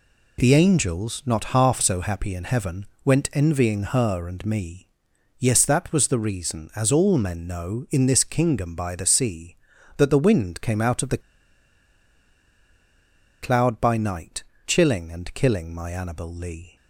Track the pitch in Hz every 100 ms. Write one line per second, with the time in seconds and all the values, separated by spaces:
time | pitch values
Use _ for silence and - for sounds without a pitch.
0 | _ _ _ - 123 143 185 180 92 85
1 | 113 - 123 110 - 131 131 117 - 90
2 | 90 98 104 92 87 127 92 87 101 _
3 | - 135 - 147 151 139 117 104 98 127
4 | 117 90 87 90 107 107 85 90 _ _
5 | _ _ _ _ 123 117 - 151 - 156
6 | - 123 107 92 82 82 78 104 110 143
7 | 202 165 98 85 87 87 85 117 - 131
8 | 131 131 - - 170 117 85 82 90 90
9 | 92 - 123 82 85 _ _ _ - -
10 | 139 143 175 208 92 85 - 104 113 120
11 | 127 117 _ _ _ _ _ _ _ _
12 | _ _ _ _ _ _ _ _ _ _
13 | _ _ _ _ - 123 123 110 120 113
14 | 107 87 82 - - _ - - 165 98
15 | 82 85 87 - 139 95 82 85 85 90
16 | 90 82 85 85 87 82 87 _